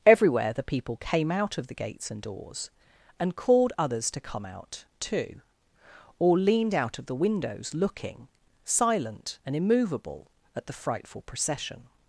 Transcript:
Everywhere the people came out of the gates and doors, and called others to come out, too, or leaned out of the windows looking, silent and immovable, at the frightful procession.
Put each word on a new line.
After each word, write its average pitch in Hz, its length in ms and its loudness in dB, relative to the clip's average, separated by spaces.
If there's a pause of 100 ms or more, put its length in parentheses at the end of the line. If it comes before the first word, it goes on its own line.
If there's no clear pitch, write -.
Everywhere 131 480 8
the 135 100 -6
people 123 340 -4
came 160 340 0
out 202 260 -2
of 127 100 -8
the - 80 -14
gates - 340 -8
and 107 120 -10
doors, - 500 -12 (480)
and 175 160 0
called 247 420 6
others 123 340 0
to - 80 -10
come 104 260 -10
out, - 400 -14 (140)
too, - 420 -4 (760)
or 175 220 4
leaned 220 340 2
out 135 240 -2
of 123 80 -14
the 131 100 -6
windows 139 580 -2
looking, 147 540 -4 (360)
silent 185 800 -2
and 139 100 -4
immovable, 180 760 0 (240)
at - 120 -8
the 131 60 -12
frightful - 480 -6
procession. - 680 -8 (180)